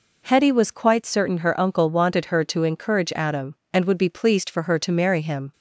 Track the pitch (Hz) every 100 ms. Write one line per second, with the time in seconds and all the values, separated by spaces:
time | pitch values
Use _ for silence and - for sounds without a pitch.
0 | _ _ - 262 285 240 208 - 226 226
1 | - 208 180 180 170 - 185 185 160 170
2 | 175 175 - 170 156 170 160 160 - 208
3 | 170 - 156 147 135 - _ 185 175 180
4 | 185 - 226 196 - - 165 160 - 170
5 | 185 175 156 143 139 _